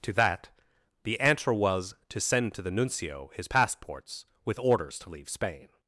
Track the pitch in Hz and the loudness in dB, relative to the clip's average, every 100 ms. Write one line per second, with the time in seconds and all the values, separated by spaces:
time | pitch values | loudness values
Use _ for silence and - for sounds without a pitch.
0 | - 98 110 87 - _ _ _ _ _ | 0 4 4 2 -10 _ _ _ _ _
1 | 107 113 139 151 - 110 101 92 92 - | -6 2 2 4 2 4 4 2 -2 -14
2 | _ - - 123 117 - 92 95 131 - | _ -4 0 2 0 -4 -4 0 0 -2
3 | 80 71 67 - 90 131 120 - - 67 | -8 -10 -12 -12 -2 2 2 0 -10 -12
4 | - - - _ - 107 127 113 82 - | -12 -16 -16 _ -4 0 4 4 2 -10
5 | - 78 71 - 101 76 - _ | -12 -14 -12 -6 -6 -6 -18 _